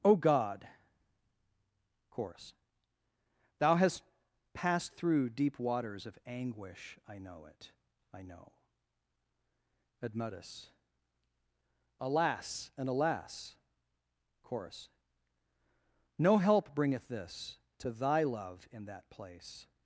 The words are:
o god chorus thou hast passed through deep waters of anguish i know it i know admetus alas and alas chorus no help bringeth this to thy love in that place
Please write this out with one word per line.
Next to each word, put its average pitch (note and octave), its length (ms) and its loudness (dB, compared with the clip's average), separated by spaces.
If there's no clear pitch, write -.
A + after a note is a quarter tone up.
o G#3 120 10
god B2+ 520 2
chorus - 440 -8
thou D#3 160 6
hast F3 280 4
passed F3 400 0
through D3+ 360 2
deep C3+ 300 -2
waters A#2+ 460 -2
of G#2+ 200 -14
anguish A#2 720 -10
i G2+ 120 -14
know F2+ 260 -14
it - 260 -20
i F#2+ 80 -14
know F2 300 -16
admetus A2 680 -8
alas C#3 760 0
and C3 140 -4
alas C3+ 680 -2
chorus - 480 -10
no F#3+ 200 6
help G3 380 4
bringeth C#3 320 0
this - 520 -10
to B2+ 140 -4
thy C#3 320 2
love G2+ 480 -4
in G#2+ 140 -12
that G2 240 -12
place - 580 -16